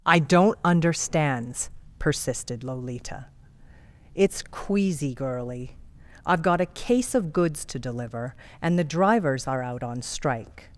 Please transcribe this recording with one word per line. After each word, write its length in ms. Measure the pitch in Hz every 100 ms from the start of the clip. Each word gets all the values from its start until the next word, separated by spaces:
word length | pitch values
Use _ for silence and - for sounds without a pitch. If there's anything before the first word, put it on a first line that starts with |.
"I 140 | - 170
don't 380 | 143 175 202 -
understands," 1040 | 175 170 170 160 - 165 147 127 117 - - - - -
persisted 640 | 151 143 - 120 - 120
Lolita. 640 | 127 127 123 120 - 90 131 - - - - - - - -
"It's 260 | - 196 -
queasy, 760 | - - - 202 196 151 143
girlie. 600 | 123 135 127 123 123 127 - - - - - -
I've 160 | 180
got 180 | 175 175
a 60 | 180
case 480 | - - 247 247
of 180 | 254 170
goods 320 | 180 170 151 -
to 120 | 131
deliver 560 | 123 120 120 117 123 - - -
and 180 | 165 175
the 60 |
drivers 640 | 151 160 190 233 160 131 139
are 160 | 131
out 200 | 123 123
on 200 | 120 123
strike. 640 | - - 151 117 101 - -